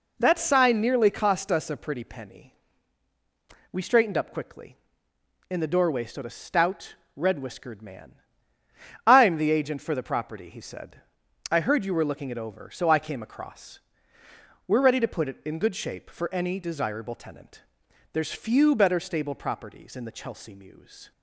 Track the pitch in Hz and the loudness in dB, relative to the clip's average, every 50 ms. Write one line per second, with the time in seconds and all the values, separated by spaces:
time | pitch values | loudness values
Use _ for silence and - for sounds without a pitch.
0 | _ _ _ _ 226 269 349 339 - - 285 269 254 247 233 214 214 240 254 240 | _ _ _ _ 2 2 2 2 0 2 4 4 4 4 4 2 2 2 2 4
1 | 226 202 - - 214 208 190 175 - - 185 156 - - 151 123 - - 147 123 | 4 4 4 4 0 0 0 0 0 -2 -2 -2 0 -4 -10 -8 -6 -8 -6 -6
2 | 117 _ - 123 107 - - 107 120 131 _ _ _ _ _ _ _ _ _ _ | -8 _ -14 -14 -14 -14 -16 -20 -20 -20 _ _ _ _ _ _ _ _ _ _
3 | _ _ _ _ _ _ _ _ _ _ - _ _ _ - 185 180 - - 233 | _ _ _ _ _ _ _ _ _ _ -20 _ _ _ -8 -8 -2 4 4 4
4 | 233 214 180 156 - - - 156 131 _ - - 50 - - _ _ _ _ _ | 4 4 0 -2 -2 -2 -8 -10 -10 _ -14 -18 -18 -18 -20 _ _ _ _ _
5 | _ _ _ _ _ _ _ _ _ _ 185 175 160 151 156 180 180 170 143 123 | _ _ _ _ _ _ _ _ _ _ -4 -4 -2 0 2 2 2 2 2 -2
6 | 120 - - 151 123 117 - - - - - 170 170 180 185 - - - - _ | -4 -6 -8 -10 -10 -10 -12 -14 -16 -2 2 2 2 2 0 -6 -14 -20 -20 _
7 | _ _ _ 139 156 185 185 151 131 123 - - - 131 110 101 110 101 95 98 | _ _ _ 0 0 0 0 0 -6 -10 -10 -10 -12 -12 -12 -12 -14 -16 -16 -16
8 | 82 65 - _ _ _ _ _ _ _ _ _ _ _ _ _ - - - - | -18 -20 -20 _ _ _ _ _ _ _ _ _ _ _ _ _ -20 -20 -20 -2
9 | _ 220 247 269 247 190 165 151 156 151 156 156 143 135 151 139 - - 151 127 | _ 8 10 10 10 6 4 2 2 2 2 2 0 -2 -6 -8 -4 -4 -4 -4
10 | 123 - 143 120 113 - 113 98 90 90 - 120 - - - - - - - - | -2 -2 -2 -2 -2 -4 -12 -14 -14 -14 -16 -16 -16 -14 -12 -12 -14 -14 -16 -20
11 | _ _ _ _ _ _ _ _ _ - 165 170 151 202 294 269 190 196 185 165 | _ _ _ _ _ _ _ _ _ 0 0 0 2 2 0 0 0 0 0 0
12 | 156 147 143 - 147 131 120 117 113 110 101 104 98 - - - 180 165 156 151 | 0 0 -2 -4 -6 -6 -4 -4 -6 -6 -8 -12 -16 -16 -6 -2 2 4 4 4
13 | - - 147 120 110 - - - - 95 - - - - - - _ _ _ _ | 2 -4 -8 -8 -8 -12 -10 -12 -12 -12 -12 -18 -20 -20 -20 -20 _ _ _ _
14 | _ _ _ _ - - - - - _ _ _ _ - 196 254 277 262 247 262 | _ _ _ _ -20 -20 -20 -20 -20 _ _ _ _ 2 2 6 6 6 6 6
15 | 226 - - 180 151 131 131 - _ 156 156 160 180 220 185 - - 143 95 92 | 0 0 0 -2 -2 -2 -4 -8 _ -8 -4 0 -2 -2 -2 -2 -8 -6 -8 -8
16 | _ - - - - - 185 180 175 180 185 190 165 170 165 143 131 107 104 110 | _ -18 -6 -6 -6 -4 -2 -4 -2 -2 -4 -4 -6 -8 -4 -4 -4 -4 -4 -6
17 | 110 120 117 - - 107 - - 92 - - - _ _ _ _ _ _ _ _ | -8 -8 -10 -10 -12 -16 -16 -16 -20 -20 -20 -20 _ _ _ _ _ _ _ _
18 | _ _ - 160 156 - - - - 220 233 277 302 302 285 202 202 180 180 175 | _ _ -4 -4 -4 -4 -8 -8 -2 2 4 6 6 6 6 4 4 4 4 0
19 | - - - 160 143 143 139 - - 147 117 - - 107 - - 110 110 - 131 | -2 -2 -4 -4 -4 -4 -8 -6 -6 -6 -6 -6 -10 -16 -16 -18 -20 -14 -10 -10
20 | 120 113 - - - 139 113 - - - 101 98 98 92 - 78 80 80 - - | -10 -10 -10 -10 -12 -12 -12 -12 -16 -18 -18 -18 -18 -20 -20 -20 -20 -20 -20 -20
21 | - - _ _ | -20 -20 _ _